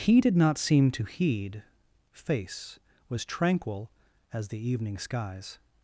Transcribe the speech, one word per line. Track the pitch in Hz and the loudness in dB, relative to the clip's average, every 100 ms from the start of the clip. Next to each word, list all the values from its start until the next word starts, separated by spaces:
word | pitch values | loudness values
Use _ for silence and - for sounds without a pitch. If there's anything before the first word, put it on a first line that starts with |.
He | - 240 | 6 6
did | 254 | 6
not | 175 156 147 | 4 4 2
seem | - 147 135 | 4 6 6
to | - | 2
heed, | 107 - 180 110 98 101 _ _ _ _ _ | -10 -2 -2 -2 -6 -12 _ _ _ _ _
face | - - 127 92 - - - _ _ _ | -14 -4 -4 -4 -14 -16 -20 _ _ _
Was | 117 - | -8 -8
tranquil | - 170 180 - 101 110 _ _ _ _ | -2 0 0 -2 -8 -12 _ _ _ _
as | 117 101 | -10 -8
the | 107 | -6
evening | 117 123 110 98 | -4 -4 -4 -6
skies. | - 123 104 95 - - _ _ | -6 -6 -8 -10 -16 -20 _ _